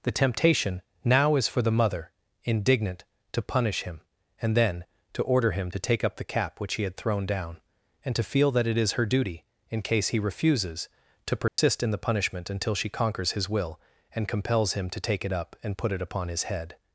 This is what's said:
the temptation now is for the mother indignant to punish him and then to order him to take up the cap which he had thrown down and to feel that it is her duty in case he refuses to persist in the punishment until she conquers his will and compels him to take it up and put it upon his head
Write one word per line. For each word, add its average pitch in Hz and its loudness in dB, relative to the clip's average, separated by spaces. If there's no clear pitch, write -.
the 120 0
temptation 123 2
now 143 6
is 135 2
for - 0
the 113 2
mother 104 2
indignant 107 2
to 117 0
punish 120 0
him 85 -8
and 113 2
then 90 2
to - -2
order 123 4
him 90 -2
to 95 -4
take - 0
up - -2
the - -8
cap - -4
which 101 -4
he 107 -2
had 92 -4
thrown 101 -2
down 90 -4
and 123 -4
to 113 0
feel 139 4
that 120 2
it 110 2
is 113 2
her 120 2
duty 104 0
in 113 -2
case 110 0
he 113 0
refuses 101 -2
to 113 0
persist - 0
in 110 0
the 101 -2
punishment 98 -2
until 98 -2
she - -4
conquers 104 -2
his 92 -2
will 98 -2
and 110 -2
compels 110 0
him 92 -4
to 95 -8
take 104 -4
it 95 -4
up 87 -6
and 101 -4
put 101 -2
it 90 -4
upon 90 -4
his 85 -6
head 85 -8